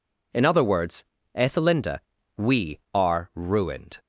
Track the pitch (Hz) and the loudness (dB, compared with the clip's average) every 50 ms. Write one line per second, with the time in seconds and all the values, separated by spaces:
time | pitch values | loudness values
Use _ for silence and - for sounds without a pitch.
0 | _ _ _ _ _ _ - 123 127 156 170 170 135 101 98 85 85 85 - - | _ _ _ _ _ _ -2 2 2 4 4 2 2 2 2 0 0 -2 -6 -8
1 | - _ _ _ _ _ _ - 123 131 - 170 160 170 170 160 110 80 71 69 | -8 _ _ _ _ _ _ -2 -2 0 0 0 0 2 0 0 -2 -4 -8 -8
2 | _ _ _ _ _ _ _ - 101 117 131 120 92 78 71 - _ _ - 101 | _ _ _ _ _ _ _ -4 0 0 2 0 0 -4 -8 -12 _ _ 0 0
3 | 92 87 85 85 87 _ _ 87 87 87 101 107 95 78 67 - - - - - | 2 2 2 -2 -4 _ _ -8 -4 -2 0 0 0 -2 -6 -10 -12 -18 -20 -20
4 | _ | _